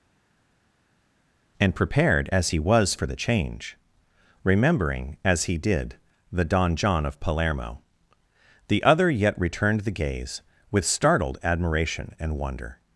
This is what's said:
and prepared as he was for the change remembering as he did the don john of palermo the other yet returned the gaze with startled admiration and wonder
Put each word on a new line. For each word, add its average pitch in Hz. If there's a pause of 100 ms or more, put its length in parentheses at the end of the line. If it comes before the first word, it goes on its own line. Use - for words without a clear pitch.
(1600)
and 95
prepared 95
as 92
he 82
was 98
for -
the 65
change 71 (680)
remembering 92
as 92
he 87
did 78 (360)
the 87
don 87
john 85
of 73
palermo 76 (920)
the 107
other 165
yet 104
returned 104
the 104
gaze 67 (300)
with 101
startled 113
admiration 82
and 78
wonder 65 (140)